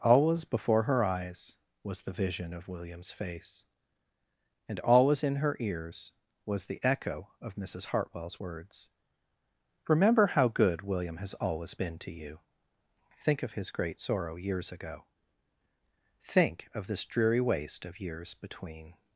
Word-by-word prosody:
Always 155 +7 +6
before 110 -6 +2
her 125 0 +3
eyes 90 -2 -2 0.3
was - - -1
the - - -8
vision 90 -2 -3
of 85 +1 -11
William's 85 -1 -4
face; 90 -5 -4 1.0
and - - -6
always 130 +5 +7
in 140 -1 +1
her 145 +1 0
ears 85 -8 -5 0.3
was 100 -3 -1
the - - -7
echo - - 0
of - - -10
Missus - - +1
Hartwell's 85 +3 -4
words: 85 -1 -6 1.0
"Remember 205 +6 +7
how 135 -8 +4
good 95 -5 +2
William 90 -4 -3
has 100 +1 +2
always 80 +1 0
been 85 -3 -3
to 90 - -9
you. 80 -2 -12 0.8
Think 150 -2 +1
of 110 - -5
his 100 -3 -2
great 85 -2 -4
sorrow 90 -9 +1
years 90 0 -2
ago. - - -11 1.2
Think - - +2
of - - -5
this - - 0
dreary 115 +1 +2
waste 75 -12 0
of 90 +2 -12
years 85 0 -5
between. 80 -4 -13
95 Hz, 145 wpm, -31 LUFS, 85-120 Hz, 1.2 s, always